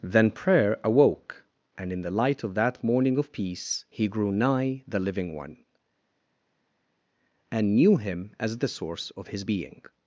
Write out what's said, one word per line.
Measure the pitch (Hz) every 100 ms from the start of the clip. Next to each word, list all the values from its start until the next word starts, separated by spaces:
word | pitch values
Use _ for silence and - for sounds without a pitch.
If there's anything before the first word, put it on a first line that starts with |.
Then | 95 113 110
prayer | - - 180 104 110
awoke, | 110 123 131 78 - - _ _ _ -
and | 92
in | 92
the | 87
light | 98 131 139
of | 104
that | 95 117 123
morning | 117 123 131 131
of | 143
peace | - 95 90 - - -
he | - 107
grew | 107 101
nigh | 98 127 131 131 135 -
the | 101
living | 95 95 90
one, | 78 71 80 _ _ _ _ _ _ _ _ _ _ _ _ _ _ _ _ _ _ _
and | 113 104 107
knew | 185 175
him | 101 90 101 -
as | 110 117
the | 135
source | - 82 85 - -
of | 98
his | 101
being. | 101 101 71 - - _